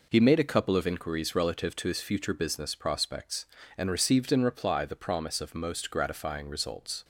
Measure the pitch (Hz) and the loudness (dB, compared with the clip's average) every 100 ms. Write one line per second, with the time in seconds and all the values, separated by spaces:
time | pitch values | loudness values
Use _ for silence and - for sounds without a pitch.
0 | _ 113 117 160 143 110 101 92 87 90 | _ 6 8 6 4 2 4 2 2 -4
1 | 87 80 80 90 85 80 85 - 92 87 | -4 -4 0 0 0 0 -4 -2 -4 -4
2 | - 101 - - 80 - 76 - 80 80 | -2 -4 -2 -2 -2 -4 -8 -4 -4 -2
3 | - 67 - - - - - - 95 87 | -4 -6 -8 -10 -10 -20 -18 -6 -2 0
4 | - 131 127 135 123 - 101 76 73 - | 4 2 4 2 2 0 -2 0 -2 -6
5 | - 87 80 - 76 82 85 87 - 80 | -4 -2 -2 -6 -6 -6 -6 -6 -6 -2
6 | 73 - 80 73 71 69 - 52 - - | -2 -4 -6 -6 -8 -6 -6 -8 -10 -10